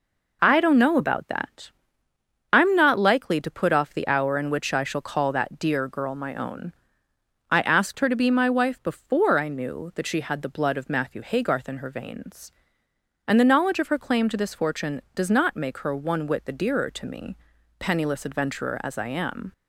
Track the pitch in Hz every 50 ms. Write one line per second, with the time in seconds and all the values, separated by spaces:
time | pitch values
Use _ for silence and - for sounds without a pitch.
0 | _ _ _ _ _ _ _ _ - 202 269 320 339 330 302 247 233 302 339 269
1 | - - - - - _ - 50 - _ _ - - - _ _ _ _ _ _
2 | _ _ _ _ _ _ _ _ _ _ - 240 339 392 392 359 311 294 - -
3 | 202 190 226 269 - - 175 151 - 156 _ - - 175 160 147 147 - _ -
4 | - - 139 139 135 139 139 143 147 143 147 143 - - - 135 135 - - 147
5 | - - - 151 143 139 135 139 - - 147 - - 156 151 139 131 131 - 143
6 | 139 135 135 143 143 139 - - 127 123 - - - 180 _ _ _ _ _ _
7 | _ _ _ _ _ _ _ _ _ _ 170 170 - - 156 185 202 - - -
8 | 277 262 247 233 247 254 247 247 254 254 247 247 247 262 254 _ _ 165 - _
9 | _ _ 254 311 427 392 208 147 151 151 143 131 127 - 73 71 156 170 _ -
10 | - - - 160 143 - 147 147 147 139 _ - 151 143 135 139 127 - 147 131
11 | 131 - _ 104 - - - 247 247 - 139 123 - - 135 135 131 131 135 127
12 | - - - - - - - - - - _ _ _ _ _ _ _ _ _ _
13 | _ _ _ _ _ - 202 233 247 254 269 294 349 381 359 - 311 - 302 285
14 | - - 247 233 226 220 233 202 208 196 - - 165 156 156 - - 151 143 -
15 | _ _ _ - 185 180 208 254 339 370 - - 151 131 - - - 151 143 139
16 | 143 165 170 165 151 147 151 - _ - 135 131 185 233 277 214 - - - -
17 | - 127 - - - - - - _ _ _ _ _ _ _ _ - - 175 165
18 | 156 147 143 - - 143 - 147 139 139 - - 131 127 120 - - 135 - -
19 | 107 120 131 165 180 131 - - - 190 _ _ _